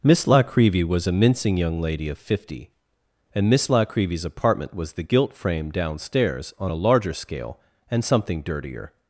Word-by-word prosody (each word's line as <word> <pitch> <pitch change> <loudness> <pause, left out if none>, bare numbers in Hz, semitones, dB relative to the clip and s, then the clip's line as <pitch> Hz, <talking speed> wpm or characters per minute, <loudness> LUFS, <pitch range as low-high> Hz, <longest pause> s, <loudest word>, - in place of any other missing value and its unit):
Miss 165 +4 +6
La 135 +2 +7
Creevy 110 -7 +3
was 85 0 -1
a 95 - 0
mincing 110 0 +3
young 85 -1 -1
lady 80 -2 -4
of 75 - -7
fifty, - - -6 0.6
and 105 +2 +2
Miss 135 +2 +4
La 120 -5 +4
Creevy's 90 -6 -3
apartment 85 - -1
was 80 -1 -8
the 85 - -7
gilt 125 - +2
frame 80 -5 -4
downstairs 80 -4 -2
on - - -5
a - - -3
larger 105 0 +2
scale - - -9 0.3
and 120 -1 -1
something 100 - 0
dirtier. 75 -5 -8
90 Hz, 180 wpm, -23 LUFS, 80-120 Hz, 0.6 s, La